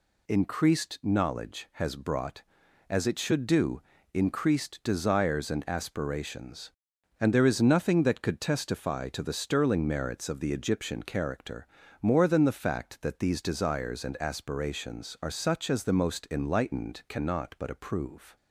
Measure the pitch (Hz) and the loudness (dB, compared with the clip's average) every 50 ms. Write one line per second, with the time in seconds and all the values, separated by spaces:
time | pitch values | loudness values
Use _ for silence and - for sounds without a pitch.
0 | _ _ _ _ _ - 110 101 95 - - - 156 156 165 156 - _ - - | _ _ _ _ _ 0 2 2 2 2 0 2 4 4 4 4 0 _ -12 -6
1 | - 101 101 104 92 78 64 58 57 55 - - - _ _ - 85 73 65 69 | 0 2 2 2 2 0 -2 -4 -8 -10 -12 -16 -16 _ _ -2 -2 -2 -2 -6
2 | 69 - 76 65 62 69 - - _ _ _ _ _ _ _ _ _ _ 95 95 | -4 -2 -2 -2 -2 -6 -10 -12 _ _ _ _ _ _ _ _ _ _ -2 0
3 | 87 120 - - - - 170 147 127 110 165 160 101 65 62 64 _ _ _ _ | 0 0 -2 -2 0 0 0 0 2 2 4 4 4 2 -2 -6 _ _ _ _
4 | _ _ - 92 95 92 - - - 156 151 139 - - - - _ 113 101 85 | _ _ 0 2 2 2 2 0 2 2 2 2 0 -8 -14 -6 _ 0 0 2
5 | 85 104 98 101 98 85 76 76 73 - 80 76 - - 87 85 - - _ 85 | 2 2 2 4 4 2 0 0 -2 -2 -4 -4 -4 -4 -4 -4 -6 -6 _ -6
6 | 76 71 71 76 73 - - - 64 64 - - - - _ _ _ _ _ _ | -4 -2 -4 -4 -6 -8 -10 -12 -14 -14 -14 -16 -18 -18 _ _ _ _ _ _
7 | _ _ _ _ 113 110 107 123 127 135 107 - 117 123 151 175 - - 180 170 | _ _ _ _ 2 4 6 6 6 6 6 6 6 6 6 6 4 4 4 4
8 | 147 127 110 - - - 85 - - - 151 - - - 98 - - 90 73 65 | 4 4 0 2 -2 -2 -2 -2 -2 -2 -2 -2 -2 -4 -6 -4 -2 -4 -4 -4
9 | 65 65 - - 73 69 73 - - _ 139 143 147 135 107 85 78 76 76 71 | -6 -6 -6 -6 -4 -4 -4 -6 -4 _ 2 2 4 4 4 2 2 0 0 -2
10 | 65 64 62 - - - 76 67 78 73 71 69 - - 110 - - - - 57 | -2 -4 -6 -6 -6 -8 -6 -4 -2 -2 -2 -2 0 -2 -2 -2 -2 -8 -8 -8
11 | - - - 95 82 69 65 - - - 60 60 - _ _ - - - - _ | -8 -6 -4 -2 -2 -2 -6 -8 -12 -12 -12 -12 -14 _ _ -20 -20 -20 -12 _
12 | - 104 123 156 180 165 165 160 151 139 120 - - 92 69 60 - _ - _ | 2 4 6 6 4 6 6 4 4 4 2 0 -2 -2 -2 -2 -6 _ -16 _
13 | - 78 - _ 95 92 87 76 - 90 78 71 98 80 73 67 64 60 62 62 | -6 -6 -4 _ 0 0 0 0 -2 -4 -2 0 0 0 0 -2 -2 -6 -6 -6
14 | - 64 69 - 78 76 71 - - - 71 69 73 73 71 - - 64 58 57 | -6 -8 -6 -4 -4 -6 -6 -6 -6 -6 -4 -2 -2 -4 -4 -6 -8 -10 -10 -10
15 | - - - _ - 78 - - - 160 165 - - - 135 113 - - 95 92 | -12 -14 -12 _ -8 -8 -6 -2 -2 -2 -2 -2 -2 -2 -2 0 2 2 2 4
16 | 90 85 - - - _ 78 73 69 71 85 107 127 - 69 64 53 55 - - | 2 2 -2 -6 -8 _ -4 -4 -2 0 0 0 0 0 -4 -6 -6 -6 -10 -12
17 | - _ - - 73 82 90 82 65 - - _ 76 - - _ - - 104 87 | -14 _ -6 -4 -2 -2 -2 -4 -6 -8 -10 _ -8 -8 -8 _ -8 -6 -4 -4
18 | 69 64 - 78 - - - _ _ _ | -4 -6 -10 -16 -20 -20 -20 _ _ _